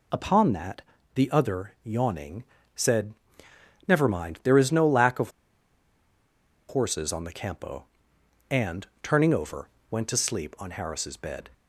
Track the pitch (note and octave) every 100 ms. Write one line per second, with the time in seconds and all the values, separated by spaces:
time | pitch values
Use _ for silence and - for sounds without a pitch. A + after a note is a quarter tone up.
0 | _ - - G#3+ G3+ F#2+ F2+ - _ _
1 | _ C3 C#3 D3 A#2 F#2 G2+ _ A2+ A2+
2 | B2+ E2 D2 F#2+ - _ _ - - A2+
3 | G#2 - _ - - - - _ - F3
4 | C3+ F2 E2 D#2+ B2+ C#3 C3+ D#3+ D#3+ B2+
5 | B2 - A#2 _ _ _ _ _ _ _
6 | _ _ _ _ _ _ - C3+ A2 -
7 | D#2 E2 E2 - G2 D#2+ - C#2 - _
8 | _ _ _ _ _ C3 G2 F2 - _
9 | - D3 D#3+ A#2+ D2+ C#2+ - _ _ A2+
10 | A2 - - G2+ D2+ - F#2+ F2 E2 D#2
11 | D2 - D#2+ C2+ - _